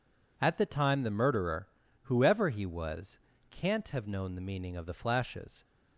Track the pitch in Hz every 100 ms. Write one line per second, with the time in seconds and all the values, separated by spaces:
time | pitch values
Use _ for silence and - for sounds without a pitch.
0 | _ _ _ _ 143 - 208 143 143 139
1 | 117 101 131 120 87 80 95 _ _ _
2 | - 123 139 208 185 104 95 82 80 80
3 | 98 - _ _ _ - 175 220 - 139
4 | 101 98 95 90 92 95 90 87 82 82
5 | 117 123 120 - - - _ _ _